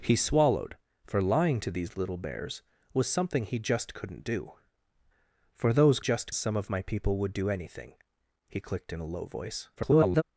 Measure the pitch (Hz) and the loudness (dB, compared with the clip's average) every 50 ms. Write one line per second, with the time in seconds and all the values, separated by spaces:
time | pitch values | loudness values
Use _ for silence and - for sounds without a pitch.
0 | - - 120 113 - - 135 151 151 139 107 69 50 - - _ _ _ _ _ | 4 2 2 2 2 2 4 4 4 4 4 2 -2 -8 -12 _ _ _ _ _
1 | _ - - 101 95 92 107 147 175 170 135 110 - 107 87 90 87 85 - 95 | _ -2 0 0 2 4 2 4 4 2 0 0 -2 -4 -4 -4 -6 -4 -4 -4
2 | 92 90 92 87 92 73 64 - - - - - _ _ _ _ _ _ _ 131 | -4 -4 -4 -6 -6 -8 -6 -8 -8 -8 -10 -12 _ _ _ _ _ _ _ 0
3 | 127 - - 180 180 180 - 135 110 - - 117 110 - 120 117 - - - - | 0 0 0 -2 -2 0 -2 -4 -2 -2 -4 -4 0 0 0 0 -2 -8 -10 -12
4 | - - 90 - - - 117 95 - - - _ _ _ _ _ _ _ _ _ | -10 -10 -10 -8 -4 -4 -4 -4 -4 -8 -16 _ _ _ _ _ _ _ _ _
5 | _ _ _ _ _ _ _ _ _ _ _ _ - 117 117 139 151 151 131 - | _ _ _ _ _ _ _ _ _ _ _ _ 0 2 6 8 8 8 6 4
6 | - - 117 113 - - - - - 110 107 107 98 - 104 92 - - 110 101 | 2 -2 -2 -2 -2 -8 -8 -4 -4 -2 -2 -2 -2 -2 -4 -4 -2 -4 -4 0
7 | - 101 101 98 101 98 101 104 95 101 101 92 82 - - - 58 - - _ | 0 0 0 2 -2 -2 -2 -2 0 0 0 -2 -4 -10 -12 -14 -16 -16 -20 _
8 | _ _ _ _ _ _ _ _ _ _ - 98 - - 98 90 _ - 82 82 | _ _ _ _ _ _ _ _ _ _ -8 -8 -4 -4 -6 -6 _ -8 -8 -6
9 | 82 80 85 85 - 87 - - 87 107 - - - _ _ - - - 143 156 | -6 -6 -6 -8 -8 -8 -8 -8 -8 -6 -8 -10 -12 _ _ -8 0 4 6 6
10 | - 190 180 156 - _ _ | 6 6 4 0 0 _ _